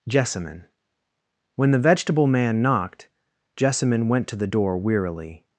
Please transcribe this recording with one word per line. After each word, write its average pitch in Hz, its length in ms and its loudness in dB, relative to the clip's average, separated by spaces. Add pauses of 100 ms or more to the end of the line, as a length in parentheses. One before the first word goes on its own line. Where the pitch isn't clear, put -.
Jessamine 90 580 -4 (880)
When 139 160 2
the 131 80 4
vegetable 156 460 2
man 123 360 2
knocked, 117 460 -2 (480)
Jessamine 123 540 0
went 123 200 0
to - 60 -10
the 101 120 -2
door 98 320 0
wearily. 87 680 -4 (140)